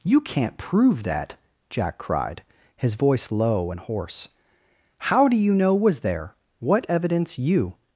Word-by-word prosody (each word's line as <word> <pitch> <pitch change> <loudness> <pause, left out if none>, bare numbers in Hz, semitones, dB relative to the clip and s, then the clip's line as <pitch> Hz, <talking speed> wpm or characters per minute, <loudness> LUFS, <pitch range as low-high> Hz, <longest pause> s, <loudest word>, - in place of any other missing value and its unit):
"You 270 - +5
can't 315 - -3
prove 220 - +3
that!" - - -4 0.3
Jack - - -4
cried, - - -4 0.3
his 120 -4 -1
voice 135 0 +1
low 105 -5 0
and 90 - -9
hoarse. 95 -3 -6 0.7
"How 270 +4 +4
do 245 - +3
you 205 -2 +3
know 190 0 +4
was 205 -4 +3
there? 85 -3 -4 0.3
What 195 - +2
evidence 170 0 0
you?" 125 - 0
170 Hz, 150 wpm, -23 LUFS, -, 0.7 s, You